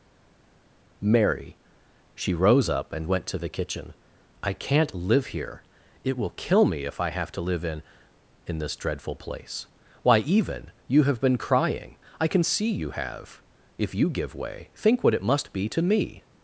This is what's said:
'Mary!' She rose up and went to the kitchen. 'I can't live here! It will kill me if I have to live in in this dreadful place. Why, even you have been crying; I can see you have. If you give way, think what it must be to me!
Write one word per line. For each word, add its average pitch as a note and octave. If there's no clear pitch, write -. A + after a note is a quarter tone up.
'Mary!' F#2+
She -
rose G2
up C#2
and D#2+
went F#2
to F#2
the D#2+
kitchen. D#2
'I G2
can't C#3+
live G2
here! D2
It C3
will G#2+
kill G3+
me D#2
if C#2
I F2
have E2
to -
live F2
in D#2
in E2
this D2+
dreadful D2+
place. -
Why, A#2
even A2
you C#3
have C3
been B2+
crying; C3+
I D#3+
can E3+
see -
you D#2+
have. G#1+
If -
you A#2
give E2
way, G#1+
think -
what A#2
it G2
must B2
be G2
to E3
me! F3+